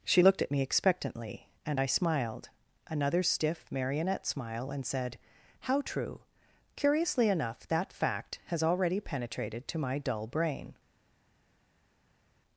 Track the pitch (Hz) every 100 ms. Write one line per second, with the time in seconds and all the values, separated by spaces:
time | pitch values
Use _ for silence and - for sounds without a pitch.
0 | - - 180 190 - 143 135 - 180 175
1 | 127 - 113 - - _ - 139 135 -
2 | 175 151 117 117 - _ _ _ - 151
3 | 143 175 180 - 151 170 - 135 131 143
4 | 175 190 - - 117 113 131 147 127 135
5 | 127 - _ - - _ - 277 269 165
6 | 117 - - _ _ _ _ - 285 302
7 | 330 - 226 185 120 - - 165 190 -
8 | 135 104 - - - 165 160 180 175 190
9 | - 135 120 - 107 117 - 156 131 139
10 | 139 110 113 156 165 135 - - _ _
11 | _ _ _ _ _ _ _ _ _ _
12 | _ _ _ _ _